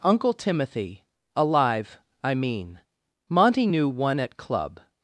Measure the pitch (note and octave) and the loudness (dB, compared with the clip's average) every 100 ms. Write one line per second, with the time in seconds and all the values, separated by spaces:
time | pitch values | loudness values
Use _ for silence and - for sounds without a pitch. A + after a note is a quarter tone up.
0 | F#3 A3 B3+ A#3 G3+ E3 C3+ A#2 F#2+ F#2+ | 2 2 0 -2 -2 -2 -2 -4 -8 -12
1 | _ _ _ - D3+ D3+ B2+ A2+ G#2+ - | _ _ _ -2 2 4 2 0 -6 -16
2 | _ _ C3 C3 C3 A2 F2 F2 _ _ | _ _ -4 -2 -2 -4 -8 -16 _ _
3 | _ _ _ F3 A3 B3 A3+ D#3+ D3 B2+ | _ _ _ 4 4 4 0 2 0 0
4 | C#3 C#3 B2+ - - A2+ D2 E2+ _ _ | -2 -2 -6 -10 -6 -6 -6 -12 _ _